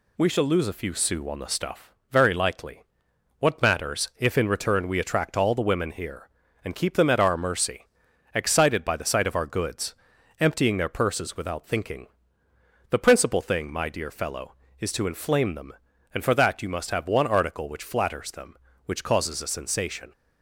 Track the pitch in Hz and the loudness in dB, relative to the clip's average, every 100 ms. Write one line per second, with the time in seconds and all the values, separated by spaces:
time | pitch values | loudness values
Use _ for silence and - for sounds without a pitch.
0 | _ - 165 175 139 175 117 - 98 82 | _ 0 0 2 2 2 0 -4 -6 -2
1 | - 85 71 71 65 - 67 - - _ | -2 -2 -4 -8 -6 -6 -6 -10 -18 _
2 | _ 131 123 87 92 - 73 - _ _ | _ 4 4 4 0 -2 -14 -16 _ _
3 | _ _ _ _ 143 - 113 90 73 76 | _ _ _ _ -2 4 2 2 -2 -6
4 | - _ 123 - 107 101 - 98 90 92 | -8 _ 0 2 2 0 2 0 0 -2
5 | - 104 85 98 98 120 104 90 82 85 | 0 -2 -2 0 0 0 0 0 -2 -6
6 | 82 67 - _ _ _ - - 180 - | -10 -10 -20 _ _ _ -10 -4 -2 2
7 | 156 120 98 85 90 87 - - _ _ | 4 6 4 4 -2 -2 -4 -6 _ _
8 | _ _ _ 113 - - 151 107 82 80 | _ _ _ -4 0 4 4 4 -2 -4
9 | - 110 95 87 78 95 80 - - - | 0 2 2 0 -2 -2 -4 -4 -10 -10
10 | _ _ _ _ 160 - 123 101 82 - | _ _ _ _ 2 4 2 2 -2 0
11 | 110 - 82 - 85 80 - 113 - 67 | 0 0 -8 -8 -8 -8 -4 -6 -4 -12
12 | - _ _ _ _ _ _ _ _ - | -14 _ _ _ _ _ _ _ _ 2
13 | - 247 123 95 - 87 76 80 80 80 | 6 6 4 0 0 -2 -2 -4 -6 -6
14 | 76 - 80 65 65 _ _ _ 110 - | -10 -6 -6 -6 -12 _ _ _ -6 -2
15 | 98 82 - 143 117 73 67 - _ _ | -4 -4 -2 0 0 -4 -12 -20 _ _
16 | _ 101 110 123 117 - 98 87 - 92 | _ -4 0 4 4 2 -6 -6 -2 -4
17 | 82 113 143 104 80 - 73 76 - 120 | 2 2 4 2 2 -4 -8 -10 -4 -2
18 | 92 71 - - 67 - _ _ - 92 | 0 -2 -12 -14 -16 -18 _ _ -8 -6
19 | - 107 85 73 78 - 71 - 87 - | 0 0 0 -6 -8 -8 -4 -4 -4 -8
20 | - _ _ _ | -14 _ _ _